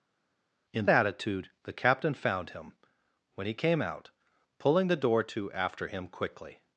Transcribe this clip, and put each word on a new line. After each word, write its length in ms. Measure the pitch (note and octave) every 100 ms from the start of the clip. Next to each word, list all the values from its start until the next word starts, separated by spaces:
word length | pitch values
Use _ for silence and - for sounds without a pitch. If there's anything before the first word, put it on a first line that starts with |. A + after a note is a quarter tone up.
| _ _ _ _ _ _ _
In 140 | A2+ G#2
attitude 640 | C#3+ G2+ - A2+ G2 F2+ _
the 100 | -
captain 400 | - B2 C3 D#3+
found 360 | C#3 B2 F#2+ F2
him, 240 | F2 D#2 _ _ _ _ _ _
when 120 | - G2
he 80 |
came 280 | A2+ D#3+ E3
out, 280 | F#2 D#2 - _ _ _ _ _
pulling 300 | C#3+ E3+ F#3
the 80 | E3
door 260 | C3 A2+
to 300 | A2 A2+ G2+
after 360 | F#2+ F#2 - E2
him 200 | F#2+ F2+
quickly. 520 | - F#2+ - D#2 - _